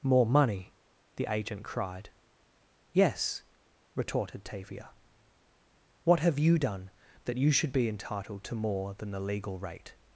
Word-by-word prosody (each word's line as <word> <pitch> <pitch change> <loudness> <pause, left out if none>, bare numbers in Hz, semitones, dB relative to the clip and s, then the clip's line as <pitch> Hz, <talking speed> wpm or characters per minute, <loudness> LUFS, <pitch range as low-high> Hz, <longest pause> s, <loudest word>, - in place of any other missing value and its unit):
"More 130 -2 +6
money?" 115 -7 +3 0.4
the - - -2
agent 105 -1 -3
cried. 95 0 -6 0.8
"Yes," - - +3 0.5
retorted 100 - -3
Tavia. 95 0 -11 1.1
"What 175 0 +7
have 165 -4 +3
you 165 +2 +6
done 100 - -3 0.3
that 120 0 -3
you 140 +4 +5
should 145 0 +4
be 130 -3 +3
entitled 100 -1 -6
to 120 - -5
more 100 -3 -2
than 105 0 -8
the 95 - -5
legal 100 -1 -4
rate?" 90 -3 -10
105 Hz, 135 wpm, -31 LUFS, 100-130 Hz, 1.1 s, What